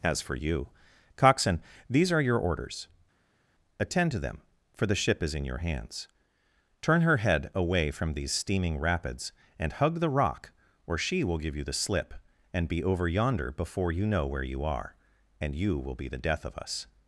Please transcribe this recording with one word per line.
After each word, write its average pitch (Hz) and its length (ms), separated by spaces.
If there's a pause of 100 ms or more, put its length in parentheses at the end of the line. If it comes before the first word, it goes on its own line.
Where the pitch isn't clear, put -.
As 78 180
for - 140
you, 71 340 (460)
coxswain, 120 460 (280)
these 170 220
are 160 100
your 123 160
orders; - 500 (920)
attend 170 340
to 104 60
them, 67 220 (320)
for - 140
the 98 80
ship - 280
is 78 120
in 71 100
your 64 140
hands; 76 500 (720)
turn 165 220
her 165 160
head 85 360
away 87 360
from 80 240
these 69 180
steaming 90 460
rapids 76 520 (280)
and 78 140
hug 165 280
the 170 80
rock, 131 440 (340)
or 85 100
she 160 260
will 85 160
give 76 160
you 73 100
the 80 80
slip - 420 (380)
and 85 140
be 85 160
over 90 240
yonder 87 440
before 87 420
you 95 140
know 92 200
where 67 180
you 65 200
are, 64 300 (440)
and 73 160
you 90 220
will 65 200
be 65 120
the 64 160
death 78 220
of - 100
us. - 320 (200)